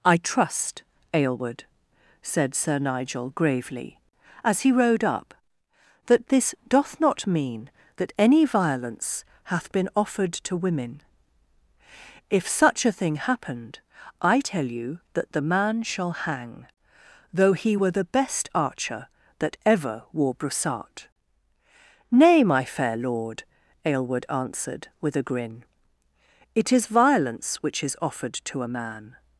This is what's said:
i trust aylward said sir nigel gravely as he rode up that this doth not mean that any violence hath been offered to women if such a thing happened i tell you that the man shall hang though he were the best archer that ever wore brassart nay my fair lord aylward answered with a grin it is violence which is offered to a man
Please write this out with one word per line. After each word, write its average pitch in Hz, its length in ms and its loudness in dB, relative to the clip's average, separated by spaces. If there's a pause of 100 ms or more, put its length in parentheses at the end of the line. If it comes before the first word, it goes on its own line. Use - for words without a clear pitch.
i 175 140 6
trust - 640 -2 (320)
aylward 127 520 -2 (580)
said 143 320 -2
sir 147 240 -2
nigel 127 500 -4
gravely 127 720 -4 (420)
as 208 180 2
he 269 100 6
rode 240 320 4
up - 320 -2 (720)
that 240 220 4
this 262 260 2 (120)
doth - 320 2
not - 280 0
mean 135 420 -2 (280)
that - 200 -4
any 262 260 8
violence 139 800 -2 (220)
hath - 260 -4
been 185 240 0
offered 202 380 0
to - 240 -8
women 147 460 -4 (1300)
if 190 160 0
such - 360 2
a - 80 4
thing 160 260 -2
happened 120 600 -6 (440)
i 254 180 4
tell 185 280 -4
you 120 340 -8 (140)
that - 180 -4
the 151 100 -2
man 202 400 0
shall 180 300 -6
hang 123 560 -10 (640)
though 190 220 4
he 214 220 0
were 190 180 0
the 190 120 -2
best - 500 -2
archer 127 540 -6 (300)
that - 260 -4
ever 143 480 2
wore 143 220 0
brassart - 760 -6 (1040)
nay 311 320 8
my 135 220 4
fair 117 320 -2
lord 117 460 -4 (420)
aylward 131 420 -2
answered - 600 -6 (120)
with 147 160 -4
a 139 60 0
grin 120 420 -6 (920)
it - 160 0
is 247 160 4
violence 220 760 0
which - 200 -4
is 143 200 -6
offered 131 320 -6 (100)
to - 180 -6
a 120 60 -6
man 113 480 -10 (240)